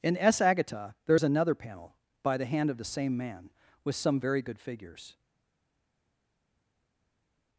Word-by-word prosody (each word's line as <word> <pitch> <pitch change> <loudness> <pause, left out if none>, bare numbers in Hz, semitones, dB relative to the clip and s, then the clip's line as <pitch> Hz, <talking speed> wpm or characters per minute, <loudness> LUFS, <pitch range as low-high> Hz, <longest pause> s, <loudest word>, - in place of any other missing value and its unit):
In 170 +2 +2
S. 220 +4 +5
Agata 145 - +1
there 160 - +6
is 160 0 +6
another 155 +2 +3
panel 100 -9 -16 0.3
by 135 -1 +1
the 135 - -3
hand 150 +3 0
of 130 - -7
the 115 - -11
same 135 -3 -3
man, 115 -7 -9 0.3
with 140 -2 -3
some 145 -5 +1
very 135 +1 0
good 120 -4 -11
figures. 100 -11 -14
135 Hz, 150 wpm, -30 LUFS, 115-155 Hz, 0.3 s, there